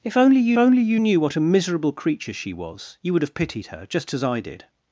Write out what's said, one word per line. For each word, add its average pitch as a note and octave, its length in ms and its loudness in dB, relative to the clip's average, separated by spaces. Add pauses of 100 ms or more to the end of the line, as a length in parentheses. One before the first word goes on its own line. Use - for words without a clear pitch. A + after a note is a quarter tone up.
If A3+ 140 -4
only C4 240 6
you A#3 160 2
only B3+ 260 4
you A3 160 0
knew G#3+ 220 2
what D3 160 -2
a D#3+ 40 0
miserable E3+ 520 0
creature - 400 -6
she G2 200 -10
was, E2+ 480 -14
you F3+ 120 -4
would E3+ 80 2
have - 140 -6
pitied B2+ 320 -6
her, E2+ 220 -16
just - 240 -6
as C3+ 120 -2
I A#2+ 160 -2
did. F2+ 240 -14 (260)